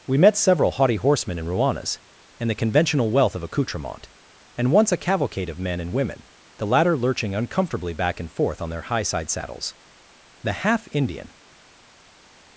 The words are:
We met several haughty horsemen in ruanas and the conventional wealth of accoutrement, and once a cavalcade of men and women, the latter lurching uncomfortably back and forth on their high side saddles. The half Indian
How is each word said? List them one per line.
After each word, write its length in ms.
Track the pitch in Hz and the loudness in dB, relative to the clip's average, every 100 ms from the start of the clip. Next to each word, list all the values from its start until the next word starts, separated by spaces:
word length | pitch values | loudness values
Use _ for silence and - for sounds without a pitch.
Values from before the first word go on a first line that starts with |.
| - | 2
We 100 | 135 | 6
met 200 | 190 202 | 6 6
several 340 | - 175 104 | 2 4 2
haughty 240 | - 135 | 2 2
horsemen 420 | 107 117 147 - 87 | 4 2 2 0 -4
in 80 | |
ruanas 540 | 82 92 135 78 - - - - - - | -2 0 0 0 -6 -10 -12 -20 -20 -6
and 100 | 117 | -4
the 60 | |
conventional 560 | 107 113 120 165 147 113 | 0 2 2 2 0 2
wealth 240 | 123 110 | 2 2
of 80 | 90 | 0
accoutrement, 640 | 82 - - 85 67 50 - - - - - - | -4 -2 -2 -4 -8 -10 -18 -20 -20 -20 -14 -2
and 140 | 123 | 2
once 200 | 170 220 | 4 4
a 60 | 180 | 0
cavalcade 520 | - 190 131 - 87 | 0 0 0 -2 -6
of 100 | 80 | -4
men 200 | 92 87 | -4 -4
and 140 | 87 | -4
women, 300 | 110 131 - - - - - | -2 -2 -6 -18 -20 -20 -8
the 100 | 104 | 0
latter 300 | 131 170 151 | 2 2 2
lurching 380 | 123 127 107 | 0 0 -2
uncomfortably 580 | 98 120 - 185 85 87 | -2 -2 -2 -2 -4 -4
back 260 | 82 90 - | -2 -2 -2
and 120 | 82 | -8
forth 300 | - 127 76 | -2 -2 -2
on 80 | 82 | -6
their 120 | 82 | -6
high 200 | - 113 | -4 -2
side 260 | 104 85 80 | -2 -4 -4
saddles. 460 | - - 58 - - - - - - - - | -6 -8 -10 -10 -12 -20 -20 -20 -20 -20 -6
The 120 | 110 | -6
half 340 | 101 202 226 - | -2 0 0 -2
Indian 420 | 147 123 78 - - - - - - - - - - - - - | -2 -2 -4 -12 -20 -20 -20 -20 -20 -20 -20 -20 -20 -20 -20 -20